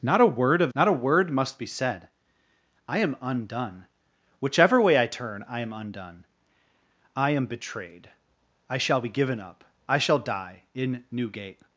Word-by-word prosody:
Not - - +3
a - - +11
word 155 - +3
of; 165 -8 +2
not 170 +8 +5
a - - +5
word 155 +5 +2
must 135 0 -1
be - - -9
said. 120 -9 -4 0.8
I - - -1
am 135 - 0
undone. 120 -6 -6 0.6
Whichever 170 - +6
way 205 - +6
I 120 - +4
turn, 110 -4 -9
I 120 -1 -6
am 115 -2 -7
undone. 100 -5 -13 0.9
I 140 +2 +2
am 140 -4 0
betrayed. 90 -7 -11 0.6
I - - -2
shall 130 - +2
be 120 - -6
given 130 0 -1
up. 95 -4 -17 0.3
I - - +4
shall - - +3
die 95 -1 -7
in 130 -1 -4
Newgate! 110 -5 -8
125 Hz, 170 wpm, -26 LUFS, 105-135 Hz, 0.9 s, a